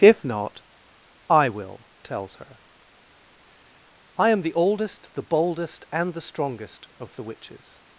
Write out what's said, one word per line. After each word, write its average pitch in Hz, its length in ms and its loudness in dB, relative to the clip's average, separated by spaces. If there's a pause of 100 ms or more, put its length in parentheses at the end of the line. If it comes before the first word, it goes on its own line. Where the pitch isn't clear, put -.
If 220 240 8
not, 107 360 -6 (680)
I 151 180 6
will 98 400 -10 (160)
tells 98 320 -8
her. - 240 -20 (1600)
I 220 140 4
am 214 100 2
the 160 120 -4
oldest, 202 600 -2
the 147 80 -6
boldest, 165 720 -2
and 170 220 -2
the 160 80 -8
strongest 120 680 -8 (100)
of - 180 -16
the 127 60 -12
witches. - 600 -16 (160)